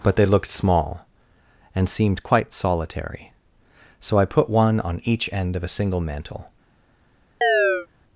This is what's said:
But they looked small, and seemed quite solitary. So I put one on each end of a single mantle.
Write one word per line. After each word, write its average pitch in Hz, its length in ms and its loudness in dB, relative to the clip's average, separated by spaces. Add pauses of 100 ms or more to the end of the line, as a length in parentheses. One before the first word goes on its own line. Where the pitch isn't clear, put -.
But 98 120 2
they 104 100 6
looked 98 260 2
small, 85 540 0 (680)
and 92 140 0
seemed 101 340 0
quite 113 300 0
solitary. - 800 -6 (680)
So - 180 0
I 98 80 4
put - 240 0
one 110 300 4
on 85 240 -6
each 117 280 -2
end 90 240 -4
of 90 80 -4
a 87 80 -6
single 92 300 -2
mantle. 76 500 -8 (1600)